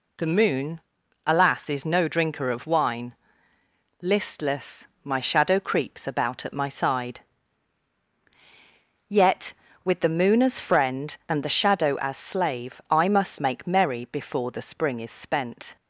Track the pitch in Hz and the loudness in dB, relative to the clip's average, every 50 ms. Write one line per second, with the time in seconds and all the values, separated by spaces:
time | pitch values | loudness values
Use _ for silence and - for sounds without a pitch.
0 | _ _ _ - 165 160 165 202 226 190 135 131 139 151 165 160 _ _ _ _ | _ _ _ -6 -2 0 2 2 2 2 2 0 -4 -4 -8 -10 _ _ _ _
1 | _ _ _ _ _ 156 160 165 185 160 127 - - - 147 139 - 156 170 185 | _ _ _ _ _ 2 4 4 4 4 2 -2 -4 -6 -6 -4 -2 0 0 2
2 | 170 156 - 165 165 160 147 - 143 127 120 117 - 160 165 156 143 123 113 120 | 0 2 0 0 0 0 -2 -4 -4 -2 -2 -4 -2 0 0 2 2 0 -2 -4
3 | 120 123 120 _ _ _ _ _ _ _ _ _ _ _ _ _ _ _ _ _ | -8 -10 -12 _ _ _ _ _ _ _ _ _ _ _ _ _ _ _ _ _
4 | - 180 196 208 - - - - 156 143 139 139 - - - - - _ _ _ | -2 0 0 0 0 -4 -6 -4 -2 -2 -2 -4 -6 -10 -12 -12 -14 _ _ _
5 | _ 143 135 131 127 - - 160 151 - 185 196 _ - - 160 127 - _ - | _ -4 -4 -2 0 2 4 4 4 4 2 0 _ 0 -2 -2 -2 -2 _ -6
6 | - 139 123 143 123 120 127 - - - - 143 139 139 - - 175 151 131 127 | -6 -4 -2 -2 -2 -2 -4 -6 -10 -8 -4 -4 -4 -4 -2 -2 0 0 0 0
7 | 123 123 120 - _ _ _ _ _ _ _ _ _ _ _ _ _ _ _ _ | -4 -6 -10 -14 _ _ _ _ _ _ _ _ _ _ _ _ _ _ _ _
8 | _ _ _ _ _ _ _ _ _ - _ _ _ _ _ _ _ _ _ _ | _ _ _ _ _ _ _ _ _ -20 _ _ _ _ _ _ _ _ _ _
9 | _ _ 202 208 185 185 - - - - - _ _ _ _ _ _ 185 180 - | _ _ 2 4 4 4 4 0 -6 -8 -8 _ _ _ _ _ _ -2 0 2
10 | - 160 160 170 180 196 214 240 254 262 - - - - 180 156 139 127 131 135 | 0 0 2 4 4 4 4 4 4 2 0 -2 0 2 4 4 4 2 -2 -6
11 | 143 156 - - _ - 165 147 131 147 - - - 202 202 190 165 143 139 - | -8 -8 -12 -14 _ -2 -2 -2 0 0 -2 2 2 2 2 4 2 0 0 0
12 | - 135 135 - - - - 190 180 160 131 120 120 127 - - _ _ 156 156 | -4 -6 -6 -8 -8 -6 -2 -2 0 -2 -2 -6 -10 -12 -14 -16 _ _ 2 4
13 | 170 190 208 202 190 - - - 147 131 127 - - 175 180 190 190 147 123 120 | 4 4 4 2 2 2 -4 -2 -2 -2 -2 -2 -4 0 2 2 2 2 0 -4
14 | 120 _ - 143 - - - 135 123 120 117 117 - - - _ 160 147 123 117 | -6 _ -8 -8 -8 -4 -4 -4 -4 -2 -6 -6 -8 -8 -4 _ -2 -2 -2 -4
15 | 113 117 - - - _ 160 147 127 117 117 _ - - - _ _ | -8 -10 -10 -12 -6 _ -2 -2 -2 -6 -10 _ -14 -14 -14 _ _